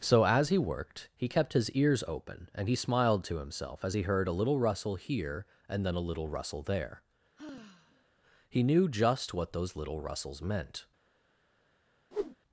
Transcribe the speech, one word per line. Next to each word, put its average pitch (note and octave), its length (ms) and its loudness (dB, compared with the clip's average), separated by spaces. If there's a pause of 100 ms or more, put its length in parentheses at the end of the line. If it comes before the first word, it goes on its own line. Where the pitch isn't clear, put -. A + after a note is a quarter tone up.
So A2+ 220 8
as A#2+ 240 4
he G3 80 4
worked D#2+ 580 -4
he B2 120 -4
kept D#3 260 0
his B2 180 4
ears C#3 360 2
open, E2 480 -8
and G2+ 120 -2
he A#2+ 60 2
smiled A#2+ 520 4
to E2+ 120 -4
himself C#2 480 -8
as F#2+ 80 -2
he G2 120 0
heard F#2+ 260 2
a E2+ 80 0
little B2+ 200 0
rustle G#2+ 380 0
here F2 500 -4 (220)
and G2 180 -2
then F2 100 0
a F2 120 -2
little D#2+ 220 -4
rustle C#2+ 340 -6
there. F2+ 400 -4 (1500)
He B2 140 0
knew D#3+ 260 4
just A2+ 460 0
what E2+ 180 -2
those F2+ 220 -4
little D2+ 260 -6
rustles C#2+ 400 -8
meant. F#2 460 -6 (1700)